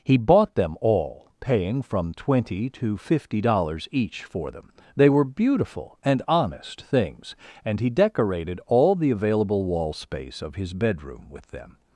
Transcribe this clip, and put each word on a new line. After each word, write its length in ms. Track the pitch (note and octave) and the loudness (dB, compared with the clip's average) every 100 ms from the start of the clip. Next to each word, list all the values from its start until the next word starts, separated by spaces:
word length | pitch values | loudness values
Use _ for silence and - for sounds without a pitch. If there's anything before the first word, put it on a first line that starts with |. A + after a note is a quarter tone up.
He 140 | - C3 | 4 2
bought 380 | A2+ F#3+ G#3+ | 6 4 4
them 220 | - E2+ - | 0 -2 0
all, 480 | A2+ G2+ C#2+ - - _ | 2 2 0 -10 -20 _
paying 440 | - A#2 F2+ C3 | -2 0 0 -4
from 320 | - G2+ E2+ | -4 -4 -4
twenty 560 | - - C3 A#2 F#2 B2+ | -6 0 0 0 -6 -6
to 260 | - A2+ G2+ | -4 -6 -6
fifty 420 | - D#3 - - | -2 -2 0 -2
dollars 480 | A2+ G#2 D#2+ D#2+ - | 2 2 0 -6 -4
each 320 | C#3 A2 - | -4 -4 -6
for 260 | - F#2+ C#2+ | -10 -8 -8
them. 220 | - - - - | -12 -20 -20 -12
They 140 | - C#3+ | 4 6
were 140 | C#3+ | 6
beautiful 760 | C#3 C3+ A#3+ C4+ B2 - - - | 0 0 0 0 -2 -6 -14 -4
and 200 | C#3 C3+ - | 0 0 2
honest 540 | E3 A2+ - - - | 0 0 -6 -16 -18
things, 540 | - C3 E2+ A#1 - - - - | -2 0 0 -6 -20 -20 -20 -10
and 160 | A2+ G#2+ | -6 -2
he 120 | A#2+ | -2
decorated 680 | A#2+ G#3 - G#2+ F2 E2 F2+ | 2 2 2 -2 -2 -6 -10
all 300 | - A#2+ E3 | 2 4 4
the 160 | G3 D3+ | 4 0
available 520 | G#2+ G#2+ G#2+ G2+ G2+ | 2 2 2 0 0
wall 300 | F#2 E2+ D#2+ | 0 -2 -4
space 480 | - - C#2 C2 - | -8 -10 -10 -10 -12
of 140 | D#2 | -12
his 180 | C#2+ F#2 | -8 -8
bedroom 560 | F#2 A2+ E2+ C#2 A#1+ A#1 | -2 -2 -2 -8 -16 -18
with 220 | - _ | -20 _
them. 260 | B1+ - _ _ | -16 -16 _ _